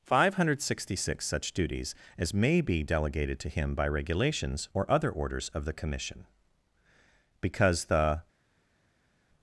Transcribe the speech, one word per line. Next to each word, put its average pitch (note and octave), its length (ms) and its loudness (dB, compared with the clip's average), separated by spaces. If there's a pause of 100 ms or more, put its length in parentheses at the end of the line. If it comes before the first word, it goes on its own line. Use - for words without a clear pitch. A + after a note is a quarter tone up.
Five E3 320 4
hundred D#3 260 2
sixty - 400 -4
six - 240 -4
such - 280 -4
duties C2 400 -2 (240)
as E2+ 160 -2
may C3 280 4
be F2 220 0
delegated D2 580 0
to - 80 -8
him C#2+ 260 -2
by C#2+ 120 0
regulations D2+ 840 -2
or - 180 -2
other D3+ 200 2
orders C2+ 400 -6
of D#2 140 -4
the D#2 80 -4
Commission. - 540 -8 (1120)
Because F#2 460 4
the D#2 360 4 (1200)